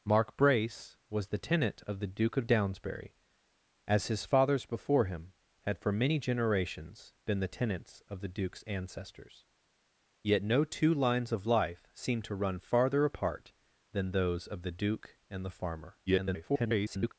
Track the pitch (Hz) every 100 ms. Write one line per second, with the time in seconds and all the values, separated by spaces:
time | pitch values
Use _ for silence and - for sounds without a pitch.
0 | 104 107 110 - 143 123 113 - - _
1 | _ 107 101 101 - 165 117 - - 98
2 | 98 98 113 - 117 113 101 95 - -
3 | - _ _ _ _ _ _ _ - 104
4 | - 107 - 131 135 139 - 117 - 143
5 | 98 85 90 _ _ _ - 98 107 101
6 | 135 156 127 120 113 101 90 - 82 -
7 | - _ - 101 92 - 120 90 - -
8 | _ 95 98 92 92 - - 98 92 -
9 | 101 - - - _ _ _ _ _ _
10 | _ _ 104 101 104 123 156 - 160 151
11 | 127 123 117 110 110 117 87 87 _ -
12 | - 117 - 98 98 90 - 120 131 143
13 | 147 - 90 76 - _ _ _ _ 101
14 | 95 92 90 87 - 92 90 87 104 110
15 | - _ _ 95 92 - 87 80 78 _
16 | 95 95 95 92 - 143 113 110 104 98
17 | 113